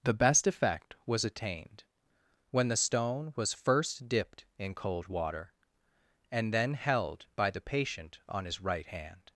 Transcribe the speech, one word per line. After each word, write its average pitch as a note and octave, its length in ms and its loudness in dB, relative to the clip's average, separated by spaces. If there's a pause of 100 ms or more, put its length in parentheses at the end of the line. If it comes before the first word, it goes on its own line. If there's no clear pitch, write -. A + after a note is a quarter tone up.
The A#2+ 120 4
best B2 320 6
effect G2+ 480 0 (100)
was A2+ 180 0
attained G2+ 600 -6 (680)
when B2+ 200 4
the A#2 60 2
stone B2+ 600 0
was A2 180 0
first C3 560 0
dipped - 360 0 (120)
in G2 160 -4
cold F#2 340 -4
water E2 460 -4 (760)
and A2+ 220 0
then A#2+ 200 2
held A#2+ 600 -2
by G2+ 160 2
the G2+ 100 -8
patient C3 640 -4
on G2 180 -4
his F2 160 -6
right F2+ 260 -2
hand. E2+ 480 -14